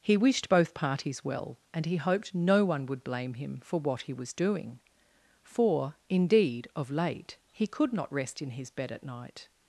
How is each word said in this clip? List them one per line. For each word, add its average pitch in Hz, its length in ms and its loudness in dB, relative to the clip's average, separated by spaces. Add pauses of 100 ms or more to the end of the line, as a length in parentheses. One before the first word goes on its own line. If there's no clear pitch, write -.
He 208 160 4
wished 247 320 4
both 175 240 6
parties 139 500 -4
well, 135 360 -6 (140)
and 165 120 -2
he 175 120 -2
hoped 185 360 -2
no 190 320 4
one 143 220 -2
would 131 160 -6
blame 127 320 -6
him 135 280 -8
for - 160 -2
what 143 220 -2
he 139 120 -8
was 123 200 -8
doing, 170 460 -2 (640)
for, 156 540 0 (120)
indeed, 180 680 4
of 135 160 -6
late, 143 480 -4 (140)
he 214 160 -2
could 285 240 -2
not 175 200 -4
rest 139 280 -6
in 139 120 -8
his 127 180 -10
bed 127 220 -8
at - 120 -12
night. 123 460 -14 (200)